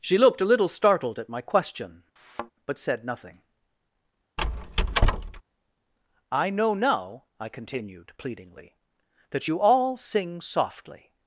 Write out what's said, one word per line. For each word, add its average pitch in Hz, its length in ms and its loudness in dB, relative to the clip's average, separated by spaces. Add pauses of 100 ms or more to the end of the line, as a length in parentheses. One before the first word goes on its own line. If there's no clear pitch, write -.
She 185 160 2
looked 240 240 6
a 190 40 2
little 214 220 4
startled 165 520 2
at 110 100 -10
my 120 120 -6
question, 92 600 -2 (600)
but 139 140 -6
said 117 260 -2
nothing. 98 380 -10 (3000)
"I 151 180 0
know 208 240 0
now," 135 520 -2 (160)
I 110 80 -8
continued 104 680 -10
pleadingly, 92 600 -14 (540)
"that 139 180 -2
you 160 120 0
all 254 380 4
sing 175 440 -4
softly. - 720 -4 (140)